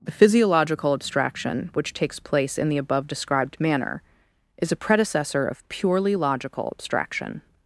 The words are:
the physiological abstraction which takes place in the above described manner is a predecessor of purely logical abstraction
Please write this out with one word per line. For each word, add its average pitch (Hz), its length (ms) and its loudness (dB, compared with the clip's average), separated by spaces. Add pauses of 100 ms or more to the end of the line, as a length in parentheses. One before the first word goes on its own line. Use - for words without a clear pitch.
the - 80 -8
physiological 165 840 4
abstraction - 800 -4
which 151 180 -2
takes - 280 -4
place 139 360 -2
in 151 120 0
the 147 100 0
above 139 300 -2
described - 520 -2
manner 151 440 -2 (540)
is 165 120 -2
a 165 60 0
predecessor 165 680 0
of - 240 -6
purely 196 460 0
logical 139 640 -2
abstraction - 640 -4 (240)